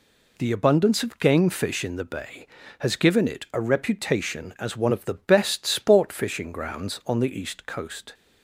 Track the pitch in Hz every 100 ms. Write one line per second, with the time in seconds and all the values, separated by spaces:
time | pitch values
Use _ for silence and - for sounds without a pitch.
0 | _ _ _ _ 120 110 135 151 208 220
1 | 233 - 143 151 185 - - - 95 90
2 | 90 78 - - - - - - 127 -
3 | 165 208 139 - - 127 113 139 - 208
4 | - 117 - 78 - - 113 110 117 117
5 | - 98 - 196 196 - - - - 202
6 | - - - - 85 82 78 76 95 -
7 | - 117 131 101 90 - - - 76 -
8 | - - _ _